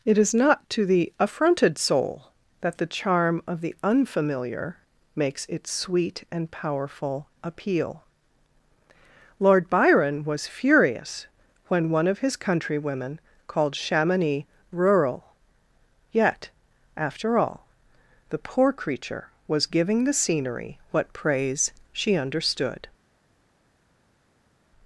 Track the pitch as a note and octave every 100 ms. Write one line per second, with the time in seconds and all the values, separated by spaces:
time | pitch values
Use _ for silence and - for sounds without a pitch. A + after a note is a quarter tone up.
0 | - G#3 G3+ A3+ C#4 - _ - F#3+ F#3
1 | E3 - G3+ - D#4+ F4 F#3+ D3+ - C#3+
2 | B2 - - _ _ _ F3 - E3 -
3 | G3 F3+ E3+ E3+ - E3+ E3 - F#3+ B3+
4 | B3 F3+ D3+ C3+ B2 A2+ - - _ _
5 | _ - C#3 - - E3 - - - F3+
6 | F3 - - E3+ E3 - D#3+ C#3 C#3 -
7 | C#3+ C3+ D3+ _ E3+ - G#3 F3 C#3 D#3+
8 | _ _ _ _ _ _ _ _ _ _
9 | _ _ - _ F#3+ F#3+ E3+ F3+ C#4+ C#4
10 | C#3+ D3 D3+ D3+ - - B3+ D4+ D#3+ A2
11 | - - - _ _ _ _ F3+ D#3+ D#3+
12 | F3 G3+ C4+ - - E3+ - D3+ D3 C3+
13 | B2+ D3+ _ _ - D#3+ D3+ C#3 - E3
14 | D#3+ F#3 D#3+ C#3+ - _ _ F3 F#3 G3
15 | C#3 B2+ - _ _ _ _ _ _ _
16 | _ A3 G3+ - - _ _ _ _ -
17 | D3+ - A3 A#3 D3+ - _ _ _ _
18 | _ _ _ D#3 - - C4 C4+ - B2+
19 | - - - _ - D3+ - E3 F3 A3+
20 | B3+ C#4 - D#3 C3 A#2+ A2+ - _ D#3+
21 | - - D#3+ C3+ C3+ C3+ - - _ -
22 | A3 F#3 C3+ D3+ - - B2+ - - _
23 | _ _ _ _ _ _ _ _ _ _
24 | _ _ _ _ _ _ _ _